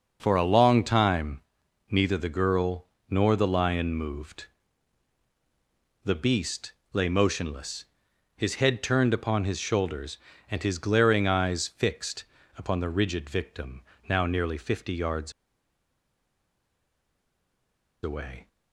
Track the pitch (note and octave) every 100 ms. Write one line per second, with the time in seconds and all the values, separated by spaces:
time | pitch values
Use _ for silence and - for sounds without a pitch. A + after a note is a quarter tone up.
0 | _ _ G#2+ F#2+ F2 G#2+ B2 A#2+ - A#2
1 | G#2 F2 D2+ C#2 _ _ _ _ _ G2
2 | G2 F#2+ E2+ E2+ F#2+ F#2 F2+ F2+ _ _
3 | _ F#2+ G#2 G#2+ G2+ F#2 F2+ F2 E2+ D#2+
4 | D#2 C#2+ D2 - - _ _ _ _ _
5 | _ _ _ _ _ _ _ _ _ _
6 | G2 E2+ B2 A#2+ - - - _ _ G2+
7 | F2+ F#2 G2+ - E2 C#2 - - - _
8 | _ _ _ _ G2 - C3+ B2 - B2+
9 | B2 A2 - G#2+ G2 F2 - G#2+ F#2 D2+
10 | C#2+ - - - _ F#2+ G2+ F2 G2+ A2
11 | A#2 G#2+ G2 F#2 F#2 F2 - _ A2 -
12 | - - - _ _ - - F#2 F2 F2
13 | G#2 E2+ D2 F#2+ - - C2+ C2 _ _
14 | - F#2+ F2 F2+ E2+ D#2+ - G#2+ - E2+
15 | E2 D#2+ D2+ - _ _ _ _ _ _
16 | _ _ _ _ _ _ _ _ _ _
17 | _ _ _ _ _ _ _ _ _ _
18 | D#2+ D2 C#2 B1 - _ _